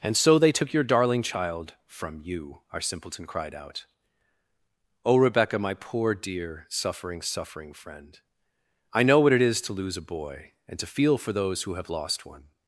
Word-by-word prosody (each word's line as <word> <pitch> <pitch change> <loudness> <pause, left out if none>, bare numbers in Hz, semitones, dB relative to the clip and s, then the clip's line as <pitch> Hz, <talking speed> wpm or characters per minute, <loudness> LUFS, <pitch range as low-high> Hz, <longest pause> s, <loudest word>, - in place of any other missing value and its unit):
"And 110 +1 0
so 160 +5 +7
they 160 -1 +7
took 150 -1 -1
your 150 -1 +3
darling 120 -1 +3
child 85 -6 -5
from 80 -1 -11
you?" 80 -4 -10
our - - -8
simpleton - - -6
cried - - -7
out. - - -12 1.2
"Oh, 120 +2 +6
Rebecca, 115 -4 +4
my 100 -1 -3
poor 115 +2 -2
dear 85 -4 -9
suffering 90 -2 -5
suffering 75 -1 -7
friend, 75 +1 -19 0.7
I 115 - +4
know 140 +4 +8
what 145 -2 +6
it 125 - +5
is 120 -1 +3
to 110 - -7
lose 95 -1 -6
a 90 - -9
boy, 75 -4 -11 0.2
and - - -14
to - - -3
feel 145 0 +2
for 115 - -6
those 95 -3 -2
who - - -7
have - - -10
lost - - -4
one. 70 +1 -21
100 Hz, 185 wpm, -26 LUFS, 85-125 Hz, 1.2 s, know